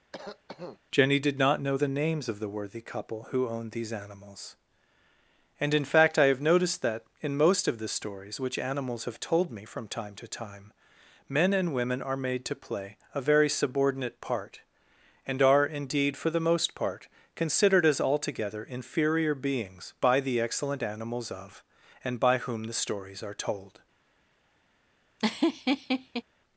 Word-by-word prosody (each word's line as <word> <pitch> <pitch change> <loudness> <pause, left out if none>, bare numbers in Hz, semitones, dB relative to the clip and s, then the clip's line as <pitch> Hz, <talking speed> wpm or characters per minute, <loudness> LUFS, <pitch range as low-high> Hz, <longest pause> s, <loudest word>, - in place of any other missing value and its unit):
Jenny 140 +1 +5
did 140 -1 0
not 140 +1 +4
know 135 -1 +1
the 145 +1 +1
names 145 0 -1
of 105 -2 -4
the 105 -2 -4
worthy 105 +2 -8
couple 110 -1 -8
who 130 -1 0
owned 115 -1 -6
these 115 -1 -5
animals; 100 -1 -11 1.0
and 145 0 0
in 150 -2 +3
fact 160 +2 +6
I 145 - +8
have 135 0 +3
noticed 175 +3 +3
that, 115 0 -1 0.2
in 140 -2 -3
most 175 +5 +5
of 115 - +1
the 110 0 -6
stories 100 +2 -5
which 130 -1 -3
animals 130 -3 -3
have 120 -2 -7
told 170 -2 +1
me 105 -1 -11
from 115 -1 -9
time 105 -2 -7
to - - -12
time, 100 -2 -11 0.5
men 165 +8 +3
and 175 -7 +1
women 125 +1 -1
are 135 0 -3
made 130 -1 -3
to 145 - -3
play 100 -6 -8 0.2
a 140 - -2
very 150 +2 +5
subordinate 135 -2 0
part, - - -5 0.7
and 135 0 +1
are 140 +2 +7
indeed 140 -1 -1
for 165 - -1
the 170 - +1
most 165 0 +2
part - - -5 0.3
considered 180 +2 +5
as 150 -3 +4
altogether 120 -7 -1
inferior 155 +5 0
beings 120 -10 -4
by 130 +1 +5
the 130 -3 -1
excellent 140 +4 -2
animals 115 +2 -5
of 95 0 -12 0.4
and 125 -2 -3
by 125 0 +5
whom 120 -3 -5
the 115 +1 -7
stories 95 -3 -3
are 100 0 -8
told. 100 -2 -6
130 Hz, 160 wpm, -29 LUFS, 110-145 Hz, 1.0 s, I